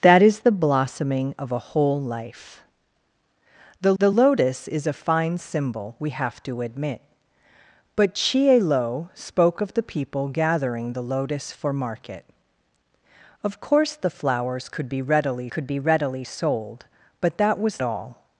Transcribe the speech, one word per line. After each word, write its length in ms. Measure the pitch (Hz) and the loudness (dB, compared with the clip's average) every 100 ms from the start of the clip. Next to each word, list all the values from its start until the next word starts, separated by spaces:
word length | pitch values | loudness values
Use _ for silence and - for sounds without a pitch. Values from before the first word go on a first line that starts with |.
That 220 | 180 180 | 8 8
is 160 | 208 208 | 8 6
the 120 | 240 | 0
blossoming 840 | 196 156 135 131 - 139 135 135 - | 2 2 2 0 -2 -2 -2 -4 -6
of 140 | 127 | -6
a 80 | 123 | -6
whole 420 | - 156 143 143 | -2 0 2 0
life. 600 | 135 117 113 - - - _ _ _ _ _ _ _ _ _ _ - _ | -4 -8 -10 -16 -20 -20 _ _ _ _ _ _ _ _ _ _ -20 _
The 120 | 190 190 | 0 4
the 120 | 202 | 4
lotus 580 | 202 269 269 131 131 - | 6 4 4 0 -2 -6
is 200 | 156 147 | -4 -4
a 60 | |
fine 440 | 139 - 160 165 175 | -4 0 0 0 -6
symbol, 580 | - 156 139 110 104 - | -6 -4 -4 -4 -10 -6
we 100 | 151 | -8
have 320 | 131 127 - | -4 -6 -6
to 200 | - 120 | -10 -6
admit. 380 | 120 123 147 123 _ _ _ _ _ _ _ _ _ | -6 -6 -6 -8 _ _ _ _ _ _ _ _ _
But 200 | - 202 | 0 0
Chie 440 | - - 262 277 247 | 0 -2 2 6 4
Lo 500 | 175 135 120 127 170 | 4 0 0 -4 -8
spoke 480 | - - - 170 170 | -16 -6 2 2 2
of 120 | 196 | -4
the 100 | - | -4
people 440 | 226 151 135 139 139 | -4 -6 -4 -4 -4
gathering 640 | 135 160 165 131 117 120 | -2 0 0 -2 -4 -6
the 100 | 123 | -6
lotus 480 | 123 135 135 143 - | -4 -4 -4 -6 -8
for 200 | - 147 | -6 -4
market. 540 | 139 123 107 - 92 _ _ _ _ _ _ _ _ _ _ - _ | -4 -4 -8 -12 -16 _ _ _ _ _ _ _ _ _ _ -20 _
Of 180 | 208 - | -8 -8
course 340 | - 294 311 | 0 2 2
the 140 | - 175 | -2 -6
flowers 600 | - 143 123 123 127 - | -2 -2 -2 -2 -6 -8
could 200 | - 131 | -8 -6
be 120 | 135 | -4
readily 480 | 131 151 139 123 123 | 0 0 0 -6 -6
could 180 | 165 131 | -8 -4
be 120 | 139 | -2
readily 460 | 143 160 143 131 | 0 0 0 -6
sold, 600 | 127 - 160 120 107 117 - _ _ _ | -10 -4 -2 -2 -6 -14 -20 _ _ _
but 160 | 175 - | -2 0
that 200 | 208 208 | 0 0
was 220 | 214 - | -4 -2
all. 440 | 127 104 113 - _ | -4 -4 -8 -16 _